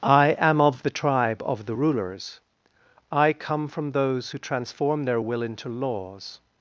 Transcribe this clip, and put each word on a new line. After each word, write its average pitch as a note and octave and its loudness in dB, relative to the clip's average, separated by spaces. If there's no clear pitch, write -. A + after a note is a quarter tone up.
I C#3+ 6
am D#3 4
of D3 4
the D3 0
tribe B2 0
of G#2+ -4
the A2+ -4
rulers. A2 -2
I D3+ 4
come D3+ -4
from D3 -6
those C3 0
who C#3+ -12
transform C#3+ -2
their A#2+ 2
will A#2 -2
into A2+ -6
laws. G#2+ -8